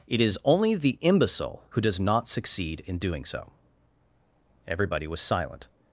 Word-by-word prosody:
It 120 -1 0
is 105 -4 +3
only 210 +10 +3
the 140 - 0
imbecile 180 +5 +2
who 120 - -2
does 110 -4 +1
not 115 +5 0
succeed 90 -10 +1
in 90 -2 -7
doing 85 -8 -5
so." - - -5 1.1
Everybody 75 0 -3
was 85 +2 -5
silent. - - -3
110 Hz, 150 wpm, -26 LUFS, 90-135 Hz, 1.1 s, is